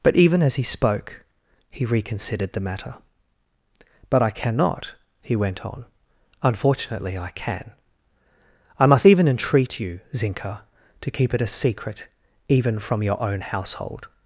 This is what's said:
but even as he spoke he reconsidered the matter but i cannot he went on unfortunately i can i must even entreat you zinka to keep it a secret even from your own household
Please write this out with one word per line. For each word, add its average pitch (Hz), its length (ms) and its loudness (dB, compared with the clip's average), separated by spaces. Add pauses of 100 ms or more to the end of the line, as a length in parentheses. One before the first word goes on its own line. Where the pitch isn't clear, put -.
but - 120 4
even 175 260 6
as 143 140 4
he 131 80 -2
spoke - 600 -2 (460)
he - 160 -6
reconsidered 104 680 -2
the - 60 -4
matter 95 360 -6 (1120)
but 131 120 4
i 113 80 2
cannot - 680 -4 (260)
he - 140 -2
went 98 300 -2
on 110 200 -10 (580)
unfortunately 113 760 -2
i 90 140 -10
can - 400 -8 (1080)
i 135 80 6
must 139 200 8
even 185 220 8
entreat 131 520 0
you 90 220 -8 (140)
zinka 104 460 -6 (400)
to 135 100 -6
keep 127 240 0
it 117 60 -2
a 117 60 0
secret - 600 -2 (400)
even 120 320 2
from 107 240 -2
your 101 180 0
own 101 200 -2
household - 680 -8 (180)